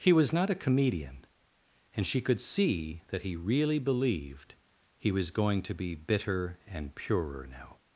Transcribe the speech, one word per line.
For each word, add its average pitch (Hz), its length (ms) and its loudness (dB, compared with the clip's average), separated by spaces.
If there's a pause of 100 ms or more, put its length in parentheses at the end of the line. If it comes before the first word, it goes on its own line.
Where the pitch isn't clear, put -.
He 185 100 6
was 156 220 6
not 180 160 2
a 196 60 0
comedian, 95 720 0 (680)
and 107 120 0
she 127 140 0
could 117 200 0
see 85 680 0
that 90 120 -4
he 92 140 -4
really 139 420 0
believed 123 760 -2 (420)
he 107 140 0
was 92 180 0
going 101 320 0
to 95 140 -8
be 87 180 -4
bitter 90 720 -2
and 76 300 -8
purer 73 500 -2
now. 65 320 -18 (180)